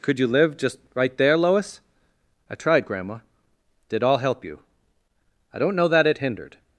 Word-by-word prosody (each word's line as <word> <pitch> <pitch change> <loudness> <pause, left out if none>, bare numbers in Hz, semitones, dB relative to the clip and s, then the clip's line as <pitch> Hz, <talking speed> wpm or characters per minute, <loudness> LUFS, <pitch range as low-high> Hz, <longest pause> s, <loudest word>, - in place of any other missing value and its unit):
"Could 140 -2 -2
you 130 - +2
live 150 +5 +2
just 130 -3 -4 0.2
right 130 0 -1
there, 145 +4 +4
Lois?" 195 +4 0 0.7
"I - - -10
tried, - - +2
grandma." 105 +2 -8 0.7
"Did 110 - -3
all 135 +2 +4
help 130 -2 -3
you?" 75 - -14 0.9
"I - - -11
don't 190 - -1
know 170 0 +3
that 160 -2 +4
it 155 - +2
hindered. 130 -7 -7
135 Hz, 175 wpm, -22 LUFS, 125-160 Hz, 0.9 s, there